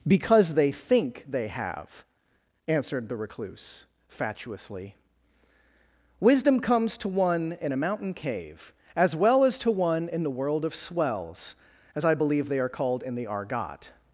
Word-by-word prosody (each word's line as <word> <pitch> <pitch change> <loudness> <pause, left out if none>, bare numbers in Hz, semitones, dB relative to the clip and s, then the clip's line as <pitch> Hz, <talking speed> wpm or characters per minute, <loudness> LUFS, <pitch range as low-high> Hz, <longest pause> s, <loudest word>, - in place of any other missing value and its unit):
"Because 195 -2 +6
they 145 -2 +4
think 250 - 0
they 135 -5 -3
have," 105 - -8 0.6
answered 140 -6 -1
the 120 - -6
recluse, 105 - -11 0.2
fatuously. 100 0 -9 1.3
"Wisdom 260 +4 +6
comes 230 -1 +1
to 215 - -5
one 175 -3 0
in 150 - -2
a 130 - -2
mountain 190 +5 -2
cave 105 - -8 0.2
as 175 -1 +3
well 230 +10 +5
as 260 -2 +4
to 230 - +2
one 170 -4 0
in 165 0 -3
the 150 - -1
world 145 +4 -2
of 160 -1 -4
'swells,' 155 - -4 0.4
as 150 - -2
I 160 -1 +5
believe 145 -2 0
they 140 -1 -1
are 130 -1 0
called 125 -1 -3
in 130 - -7
the 120 0 -5
argot." 100 -1 -6
160 Hz, 155 wpm, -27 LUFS, 130-195 Hz, 1.3 s, Because